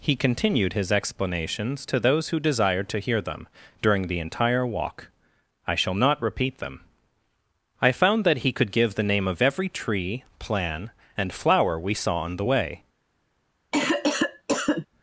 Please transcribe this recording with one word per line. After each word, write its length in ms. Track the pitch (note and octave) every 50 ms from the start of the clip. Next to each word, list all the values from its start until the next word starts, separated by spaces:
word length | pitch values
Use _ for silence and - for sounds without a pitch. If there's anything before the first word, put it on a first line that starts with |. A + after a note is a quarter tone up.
| -
He 120 | - C#3+
continued 580 | - - C3 A#2+ - - G#3+ F#3+ A#2+ F#2+ F2+ -
his 180 | G#2+ F#2+ F2+
explanations 920 | G#2+ G2+ - - - - G2 F2+ F2+ E2+ D#2+ D#2+ - - G#2 A#2+ C#3 C3+ -
to 140 | - - B2
those 300 | G#2 B2 C#3+ D#3+ D#3 -
who 100 | E3+ D#3+
desired 500 | D3 D#3 C#3 A2+ G#2 F#2+ F#2 F#2 G2+ -
to 100 | - G#2+
hear 220 | - - A#2 G#2+
them 260 | E2+ D#2 D#2 D#2+ E2 _ _ - - - _ _ -
during 240 | A2 G#2 F#2+ F#2+
the 120 | E2+ F2 E2+
entire 460 | D#2+ D#2+ - - A#2 A#2 B2 B2+ B2+
walk. 460 | B2 G#2+ F2 D2 C#2+ - - - - _ _ _ _ _ _ _ _ _ _ _
I 80 | - E2+
shall 180 | - - - F#2
not 280 | G2 A#2+ C#3 D3 -
repeat 360 | B2+ G#2+ - - B2+ C3 -
them. 240 | _ - C#2 C2+ B1+ - _ _ _ _ _ _ _ _ _ _ _ _ _ _ _ _ _ _ _ C3
I 80 | B2+
found 320 | B2+ - F3+ F#3+ G#3+ A3+ F#3+
that 160 | G#3+ - B2
he 120 | - C3+
could 200 | - - B2 G2+
give 240 | - A#2 A#2 A2 -
the 140 | - G#2 G2+
name 180 | G2+ G2+ F#2+
of 160 | F#2+ F2+ - B2
every 260 | C#3 C3+ - F#3+ F#3
tree, 540 | - - - - G#2+ F#2+ F2 F2+ G#2 C3 - _ _ _
plan, 500 | - - A2 G2 F2+ E2 D#2+ D#2 G2 A#2+ _ _ _ _ _
and 160 | - G2 F#2 -
flower 440 | - - E3 F#3 F3+ A#2+ F#2 E2
we 180 | D#2+ E2+ G2 G#2
saw 240 | - - G#2+ F2 E2+
on 180 | E2 E2+ F2+
the 80 | F#2 G2+
way. 400 | A#2 C3+ B2 F2 D2 - - _ _ _ _ _ _ _ _ _ _ _ _ _ _ _ _ _ _ - D4 - - E4+ - - D4+ - - - - - - _ - - - - - - - D3+ _ _ _